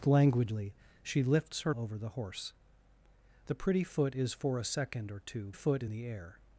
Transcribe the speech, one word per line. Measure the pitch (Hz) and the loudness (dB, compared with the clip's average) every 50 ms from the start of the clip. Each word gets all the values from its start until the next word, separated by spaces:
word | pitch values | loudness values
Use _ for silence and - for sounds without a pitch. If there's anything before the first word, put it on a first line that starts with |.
| - | 4
Languidly | 143 139 143 143 143 120 120 120 104 110 107 101 101 - - - - - - - | 6 6 8 8 8 6 4 2 2 0 -4 -4 -6 -8 -14 -20 -20 -20 -16 -12
she | - - 147 127 | -2 0 2 4
lifts | 127 143 160 156 - - - | 4 4 2 2 -2 -10 -4
her | - 160 143 | -2 -2 -2
over | 117 117 104 110 | -2 -4 -6 -6
the | 104 110 110 | -8 -8 -8
horse. | - 135 110 92 - - - - - _ _ _ - _ _ _ _ _ _ - - _ _ - _ - - | -6 -8 -8 -8 -8 -12 -12 -12 -14 _ _ _ -20 _ _ _ _ _ _ -20 -20 _ _ -20 _ -20 -6
The | - 147 | -6 -6
pretty | - - 196 185 185 | -2 0 2 2 2
foot | 175 - - - 143 135 135 | 0 0 0 0 0 2 2
is | 131 131 120 | -2 -2 -2
for | - - - 139 127 123 | -2 -2 -2 -2 0 0
a | 107 | -2
second | - - 147 135 - - 123 107 101 | -4 -2 -4 -4 -4 -6 -8 -8 -8
or | 104 101 | -10 -12
two | _ - - 117 101 98 | _ -8 -8 -8 -8 -8
foot | 98 - - 156 139 131 123 | -12 -2 0 0 0 0 -2
in | 110 | -6
the | 107 113 120 | -6 -6 -8
air. | 120 113 101 85 85 - - - _ _ | -8 -10 -10 -12 -16 -18 -20 -20 _ _